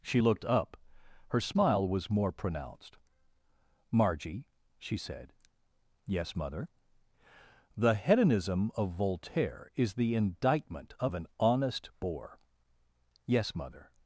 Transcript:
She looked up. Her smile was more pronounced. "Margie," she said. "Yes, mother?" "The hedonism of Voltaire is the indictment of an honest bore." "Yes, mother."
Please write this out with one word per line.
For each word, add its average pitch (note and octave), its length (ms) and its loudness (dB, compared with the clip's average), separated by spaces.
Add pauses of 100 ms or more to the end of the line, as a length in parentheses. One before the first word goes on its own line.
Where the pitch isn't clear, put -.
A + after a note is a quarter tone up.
She - 200 2
looked A2+ 260 2
up. A2+ 320 0 (520)
Her A#2+ 120 0
smile B2 460 2
was F#2 220 -2
more G2+ 220 0
pronounced. D2+ 680 -8 (920)
"Margie," F#2+ 560 0 (320)
she - 180 -6
said. B1+ 360 -10 (720)
"Yes, F2+ 280 -4
mother?" D#2+ 340 -6 (1080)
"The A2 180 4
hedonism G#2+ 800 2
of G2 180 -2
Voltaire F#2+ 800 -4
is A2+ 180 0
the A#2 220 0
indictment G#2 840 -2
of B2+ 160 -2
an E2+ 120 -6 (120)
honest B2 600 0
bore." D#2 400 -8 (880)
"Yes, A#2 300 0
mother." C2 360 -10 (140)